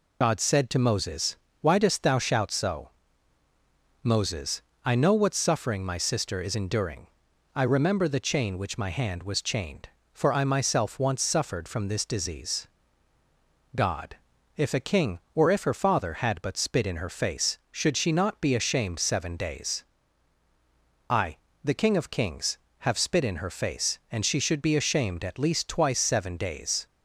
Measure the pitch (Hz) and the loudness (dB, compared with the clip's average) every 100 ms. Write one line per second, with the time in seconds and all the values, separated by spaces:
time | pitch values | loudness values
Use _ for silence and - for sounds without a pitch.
0 | _ _ 120 110 - 147 127 135 123 104 | _ _ 2 2 2 2 4 2 4 2
1 | 85 71 - - _ _ 151 190 208 - | 0 -4 -4 -6 _ _ 2 4 4 2
2 | 160 131 - 120 98 - 101 76 60 _ | 2 2 2 0 0 -2 -2 -4 -10 _
3 | _ _ _ _ _ _ _ _ _ _ | _ _ _ _ _ _ _ _ _ _
4 | 120 113 95 80 69 - _ _ 127 123 | 2 2 2 -4 -6 -8 _ _ 0 4
5 | 160 214 208 - - 156 - 101 92 87 | 4 4 2 2 0 0 0 -4 -4 -4
6 | - 117 - 95 98 107 92 113 90 73 | -2 -2 -2 -4 -2 -2 0 0 -2 -6
7 | - _ _ _ _ 139 127 131 160 202 | -18 _ _ _ _ -2 2 4 4 2
8 | 170 135 - 151 110 92 98 - 95 85 | 2 0 0 0 0 -2 -6 -4 -4 -2
9 | 113 87 95 98 - 120 82 65 - _ | -4 -4 -4 -4 -2 -4 -4 -12 -18 _
10 | _ - 151 139 139 135 - 135 107 - | _ 0 2 2 2 0 2 0 0 0
11 | 135 131 - 165 - 87 80 113 98 107 | -2 0 0 0 0 -6 -6 -4 -2 -2
12 | - 110 82 78 - - - _ _ _ | -2 -4 -4 -8 -6 -8 -8 _ _ _
13 | _ _ _ _ _ _ _ 120 101 76 | _ _ _ _ _ _ _ 0 0 0
14 | - - _ _ _ - 147 135 - 202 | -10 -18 _ _ _ -4 0 0 2 2
15 | 131 85 _ - 160 196 - 117 190 170 | 2 -4 _ 2 4 4 0 0 2 2
16 | 87 80 120 104 98 - - 135 101 82 | 0 -2 -2 0 -4 -4 0 0 0 -4
17 | 87 - 107 67 - - _ - 160 131 | -6 -2 -4 0 -4 -4 _ -2 0 2
18 | 170 160 202 - 151 123 - 139 101 85 | 0 2 0 0 0 2 2 0 -2 -2
19 | - 101 85 82 85 67 - - _ _ | 0 0 -2 -4 -6 -6 -6 -6 _ _
20 | _ _ _ _ _ _ _ _ _ _ | _ _ _ _ _ _ _ _ _ _
21 | _ 117 90 - _ _ 139 139 220 196 | _ 0 0 -6 _ _ -4 2 2 2
22 | - - 101 71 - - _ _ 131 113 | 0 -2 -4 -2 -6 -6 _ _ -2 -2
23 | - 180 123 85 92 - 101 73 - - | 0 2 0 -4 -8 -4 -6 -2 -4 -4
24 | _ 117 104 147 - 156 156 151 - 160 | _ -2 0 0 0 0 2 2 2 0
25 | 110 87 92 - 151 160 - - 151 127 | 0 -4 -8 -2 0 0 -2 0 2 2
26 | - 117 95 85 95 73 - - - _ | 2 0 0 -4 -4 -4 -4 -4 -6 _